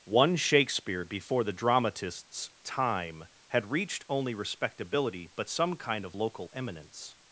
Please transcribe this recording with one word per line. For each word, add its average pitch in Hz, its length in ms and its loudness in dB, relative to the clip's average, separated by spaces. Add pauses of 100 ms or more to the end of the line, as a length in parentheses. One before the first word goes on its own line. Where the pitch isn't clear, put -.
One 131 320 6
Shakespeare 120 680 2
before 104 380 0
the 101 100 0
dramatist's 110 960 0 (120)
time 87 640 -2 (220)
had 104 200 0
reached 170 400 -4
only 135 240 -2
respectability 104 1000 -4
but 107 120 -4
some 175 280 -2
kind 107 300 -6
of 92 120 -10
local 101 380 -4
eminence. 95 640 -12 (160)